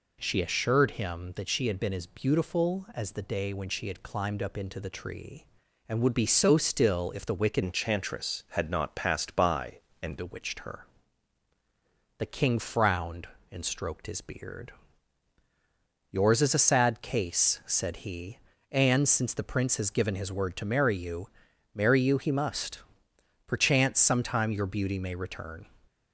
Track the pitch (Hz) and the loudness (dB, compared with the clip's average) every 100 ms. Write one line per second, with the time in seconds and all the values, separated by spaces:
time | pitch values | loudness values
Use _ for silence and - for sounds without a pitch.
0 | _ _ - 101 85 - - 131 139 - | _ _ -2 -2 0 -2 2 4 4 2
1 | 95 85 90 90 95 - 123 95 107 92 | -6 -6 -8 -8 -4 -2 0 0 -2 -2
2 | - - 131 156 - 170 170 185 190 - | -6 -4 2 2 2 0 0 0 -6 -6
3 | 104 - 92 98 98 98 95 - 104 90 | -6 -6 -4 -2 -2 -4 -4 -4 -6 -8
4 | - 107 101 101 98 104 98 98 98 - | -6 -4 -2 -2 -4 -4 -6 -6 -8 -8
5 | - 92 90 - _ _ _ _ - 113 | -10 -10 -12 -16 _ _ _ _ -4 2
6 | 123 120 107 - - 156 - - 117 87 | 2 4 2 4 6 6 4 4 4 4
7 | 87 98 - 90 104 - 92 - - 104 | -2 -4 -4 0 2 2 0 -2 0 0
8 | - - - - - - 80 85 69 - | -2 -6 -6 -8 -4 -2 0 0 -2 -2
9 | 92 78 - - 90 73 60 - _ _ | -2 0 0 2 2 2 -4 -14 _ _
10 | 85 71 87 - - - - - - _ | -8 -6 -8 -8 -10 -10 -10 -14 -16 _
11 | _ _ _ _ _ _ _ _ _ _ | _ _ _ _ _ _ _ _ _ _
12 | _ _ 110 - 135 117 - 117 107 90 | _ _ -8 0 2 2 0 4 4 4
13 | 85 85 - - _ 98 - - 85 - | -2 -10 -14 -20 _ -10 -8 -4 -6 -6
14 | - 92 - - 95 90 127 - _ _ | -8 -10 -10 -12 -12 -12 -14 -18 _ _
15 | _ _ _ _ _ _ _ _ _ _ | _ _ _ _ _ _ _ _ _ _
16 | _ 98 104 117 143 147 - 135 120 113 | _ 2 4 6 4 4 4 4 4 0
17 | - 127 90 - - - - - 90 - | -4 -2 -2 0 0 -2 -4 -2 -2 -6
18 | 104 87 90 - _ _ _ 139 135 131 | -10 -8 -10 -14 _ _ _ 2 4 4
19 | 143 - 120 - - - 127 - 104 - | 4 2 0 -2 -2 0 0 0 0 0
20 | 107 98 95 98 95 92 104 127 135 98 | 0 -2 -4 -2 -2 -2 -2 2 2 0
21 | 87 85 98 _ _ _ _ 104 107 131 | -4 -6 -8 _ _ _ _ 0 4 4
22 | 127 139 160 139 147 - - - - _ | 4 2 0 -2 -2 -4 -8 -12 -20 _
23 | _ _ _ _ - - - 135 131 - | _ _ _ _ -6 0 4 4 4 4
24 | - 123 120 117 110 101 98 104 98 95 | 4 2 2 0 0 0 -2 0 0 -2
25 | 92 90 - - 85 82 104 _ _ _ | -4 -6 -8 -8 -10 -12 -16 _ _ _
26 | _ | _